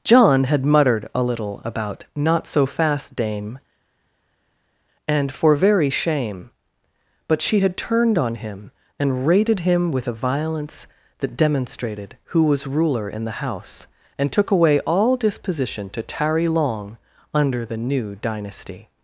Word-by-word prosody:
John 215 - +7
had 140 0 +1
muttered 140 -7 +4
a 125 - 0
little 115 -5 -3
about 110 -3 -6
"not 160 +3 +1
so 145 -2 +3
fast, 145 +1 -2
dame," 110 +1 -4 1.5
and 145 -2 +1
"for 150 +2 +4
very 190 -3 +4
shame," 125 - -2 0.7
but 155 -1 +1
she 210 -2 +3
had 190 -1 +1
turned 230 -2 +2
on 120 -9 0
him, 105 -3 -10 0.3
and 135 -2 0
rated 200 +3 +3
him 175 -1 +2
with 130 -2 -3
a - - 0
violence 150 +6 -4 0.3
that - - -5
demonstrated 125 -8 -2
who 165 -2 +2
was 145 -2 +1
ruler 135 -8 0
in 110 +2 -6
the 110 -1 -6
house, - - -5 0.3
and 140 0 0
took 205 0 +1
away 165 -6 +5
all 210 +10 +2
disposition 160 - -3
to 115 +2 -6
tarry 160 +2 0
long 115 -10 -2 0.4
under 135 -6 +1
the 115 0 -6
new 120 -3 -3
dynasty. 105 -1 -8
140 Hz, 145 wpm, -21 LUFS, 115-160 Hz, 1.5 s, John